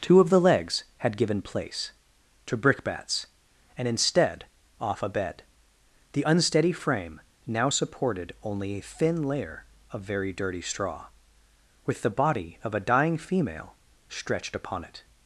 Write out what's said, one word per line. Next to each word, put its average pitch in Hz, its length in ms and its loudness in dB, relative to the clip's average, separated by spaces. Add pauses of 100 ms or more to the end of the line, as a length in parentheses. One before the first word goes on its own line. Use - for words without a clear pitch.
Two 180 180 8
of 175 100 8
the 185 120 8
legs 127 420 2 (140)
had 107 200 -2
given 104 240 2
place, - 500 -8 (540)
to 127 100 -2
brickbats, - 720 0 (520)
and 123 80 -4
instead 113 600 2 (340)
off 107 220 -2
a 107 60 -4
bed 98 360 -4 (680)
the 143 120 -2
unsteady 160 480 4
frame 87 480 -4 (260)
now 117 220 0
supported 110 640 -2 (100)
only 101 340 -6
a 95 40 -8
thin 165 420 -2
layer 123 420 -6 (260)
of 107 120 -8
very 98 300 -4
dirty 90 280 -4
straw, 85 460 -6 (800)
with - 180 -4
the 120 80 2
body 117 520 0
of 107 120 -4
a 104 60 0
dying 143 360 2
female 117 580 -4 (340)
stretched - 460 -6
upon 92 300 -8
it. - 180 -20 (220)